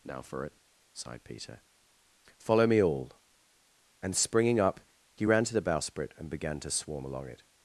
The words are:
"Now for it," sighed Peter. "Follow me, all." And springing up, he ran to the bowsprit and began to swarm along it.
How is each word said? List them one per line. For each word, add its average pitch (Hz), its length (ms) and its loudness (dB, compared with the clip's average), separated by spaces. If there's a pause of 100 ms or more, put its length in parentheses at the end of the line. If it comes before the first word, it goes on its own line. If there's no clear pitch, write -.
"Now 67 180 -10
for 67 240 -8
it," 73 100 -10 (400)
sighed 58 300 -14
Peter. 57 380 -16 (760)
"Follow 113 300 4
me, 110 140 6
all." 69 320 0 (880)
And 92 140 -4
springing 117 440 2
up, 95 200 2 (360)
he 107 100 -2
ran 110 220 4
to 113 80 -8
the 107 80 2
bowsprit 80 560 -4
and 80 120 -12
began 76 300 -6
to 73 100 -10
swarm 71 340 -6
along 67 240 -8
it. 62 180 -16 (200)